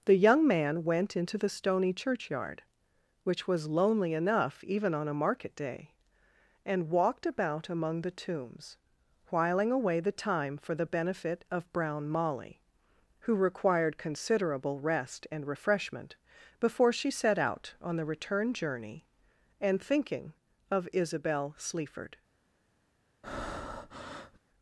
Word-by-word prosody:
The 195 - +10
young 230 +11 +8
man 160 - +3
went 170 +5 +1
into 180 +4 -1
the 205 -1 +1
stony 185 0 +1
churchyard, 250 +5 -4 0.6
which 185 +2 -1
was 170 -5 0
lonely 180 +1 +3
enough 170 - +1
even 195 -3 0
on 150 0 -2
a 145 - -2
market 175 - -1
day, - - -8 0.7
and 180 -5 0
walked 180 - +3
about 165 - -2
among 165 -1 -2
the 180 - -3
tombs, 165 -9 -8 0.5
whiling 175 +6 +3
away 200 -11 +2
the 205 +4 +1
time 155 -10 -2
for 165 - -5
the 165 0 -1
benefit 175 0 -2
of 175 -1 -4
Brown 150 -4 -2
Molly, 160 0 -2 0.6
who 230 - +1
required 185 -4 +3
considerable 150 - -1
rest 155 -3 -2
and 155 -2 -6
refreshment 170 +9 -1 0.4
before 240 +1 +5
she 280 +4 -1
set 220 -6 +3
out 160 - -1
on 170 -1 -4
the 160 - -2
return 200 +9 -1
journey 130 - -6 0.5
and 195 -1 +1
thinking 275 - -1 0.4
of 195 -3 +1
Isabel 155 -4 -1
Sleaford. 160 -6 -6
175 Hz, 125 wpm, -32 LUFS, 155-200 Hz, 0.7 s, The